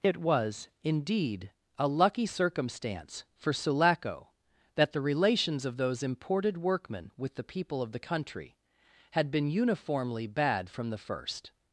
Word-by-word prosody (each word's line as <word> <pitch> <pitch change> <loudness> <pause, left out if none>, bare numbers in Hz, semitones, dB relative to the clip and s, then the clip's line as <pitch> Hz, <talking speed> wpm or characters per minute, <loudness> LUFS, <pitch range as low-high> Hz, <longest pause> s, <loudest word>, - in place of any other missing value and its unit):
It 195 -2 +4
was, 120 -10 +1
indeed, 150 - -1 0.3
a 145 - +3
lucky 185 +10 +4
circumstance 120 - -3
for 155 - -1
Sulaco 160 +5 +3 0.5
that 150 - +5
the 150 - -1
relations 155 - +3
of 130 -2 -4
those 130 -2 0
imported 190 +9 0
workmen 170 - -2
with 135 +1 -6
the 125 - -6
people 160 -6 -5
of 120 -3 -4
the 125 - -7
country 160 +3 -6 0.6
had 155 -3 +1
been 145 -1 +2
uniformly 145 - 0
bad 105 -6 +1
from 115 +4 -6
the 110 - -4
first. - - -7
145 Hz, 145 wpm, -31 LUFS, 125-175 Hz, 0.6 s, that